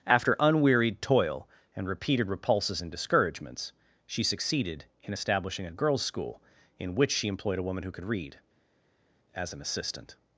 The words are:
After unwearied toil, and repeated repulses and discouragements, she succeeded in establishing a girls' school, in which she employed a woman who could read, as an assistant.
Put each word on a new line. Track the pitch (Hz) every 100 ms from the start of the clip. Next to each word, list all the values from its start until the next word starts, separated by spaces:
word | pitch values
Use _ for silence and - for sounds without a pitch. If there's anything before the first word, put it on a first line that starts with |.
After | - 120 - -
unwearied | 151 156 143 123 117 98
toil, | - 131 82 67 - - _
and | - 95
repeated | 92 - 131 101
repulses | 95 - 104 - 90
and | 87
discouragements, | - - 165 90 - 69 64 - _ _ _
she | - -
succeeded | 107 101 - 156 92 76 - _
in | -
establishing | 101 - 98 92 - 90
a |
girls' | 85 151 135
school, | - 113 65 - _ _ _ _
in | 92 92
which | 139
she | - 107
employed | 95 104 92
a |
woman | 92 92
who | 92
could | 90 92
read, | 107 71 - _ _ _ _ _ _ _ _ _
as | 95 90
an | 71
assistant. | 73 98 - - - - _